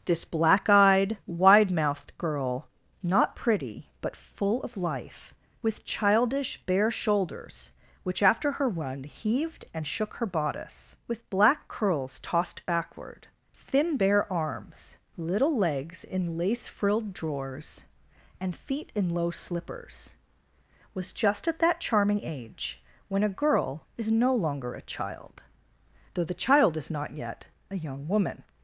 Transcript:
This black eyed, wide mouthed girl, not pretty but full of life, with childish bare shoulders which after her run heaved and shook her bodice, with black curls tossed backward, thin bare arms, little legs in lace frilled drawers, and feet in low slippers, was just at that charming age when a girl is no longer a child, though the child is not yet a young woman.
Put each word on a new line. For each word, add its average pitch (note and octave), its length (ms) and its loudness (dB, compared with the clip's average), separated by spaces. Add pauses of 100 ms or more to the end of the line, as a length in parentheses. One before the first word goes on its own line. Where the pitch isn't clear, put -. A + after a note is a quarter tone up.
This E3 200 0
black E3 460 2
eyed, G3 560 6
wide F#3+ 460 6
mouthed D3+ 460 -2
girl, C#3 500 -2 (360)
not F#3 320 2
pretty D3+ 520 -2 (140)
but - 140 -4
full G#3+ 460 -2
of - 160 -8
life, D#3+ 560 -6 (300)
with A3 220 -2
childish A#3 800 0
bare G3+ 240 2
shoulders - 800 -2 (320)
which F#3 200 0
after A3+ 300 4
her C4+ 160 0
run C#3 340 -4
heaved B3 720 -2
and D#3+ 120 -4
shook - 280 -4
her A3+ 140 -2
bodice, - 680 -6 (140)
with - 200 -6
black G#3 380 4
curls D3+ 540 -2
tossed - 440 -2
backward, - 600 -6 (260)
thin D4+ 440 0
bare G3+ 360 2
arms, D#3 680 -6 (200)
little G#3 400 0
legs E3 480 -2
in E3+ 320 -2
lace F#3+ 320 -2
frilled G#3 460 -2
drawers, C#3 680 -6 (540)
and F#3 160 -4
feet - 400 -8
in F#3+ 140 0
low E3+ 220 0
slippers, - 840 -8 (800)
was F#3 200 -6
just G#3 360 2
at D#4+ 120 -2
that E4 200 2
charming G#3 420 2
age - 600 -8 (260)
when G3 140 0
a G#3 60 0
girl F#3+ 580 0 (100)
is A3 140 -4
no A#3+ 240 2
longer C#3+ 400 -2
a - 80 -12
child, - 600 -10 (680)
though F3 120 -2
the E3+ 100 -4
child B3 420 4
is - 140 -6
not D3 220 -6
yet B2 340 -10 (240)
a G3 60 -6
young C#3+ 300 -8
woman. F3+ 380 0 (180)